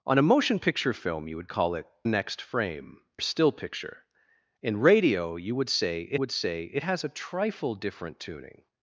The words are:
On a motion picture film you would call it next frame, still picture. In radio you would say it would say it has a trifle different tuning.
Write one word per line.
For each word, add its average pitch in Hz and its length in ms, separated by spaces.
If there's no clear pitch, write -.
On 135 140
a 139 60
motion 233 340
picture 147 360
film 80 340
you 80 100
would 87 100
call 87 280
it 80 100
next 110 340
frame, 87 640
still 160 320
picture. - 520
In 104 200
radio 117 560
you 98 180
would 131 160
say 85 320
it 104 180
would 135 160
say 85 320
it 135 180
has 180 220
a 151 40
trifle 180 680
different 92 420
tuning. 71 440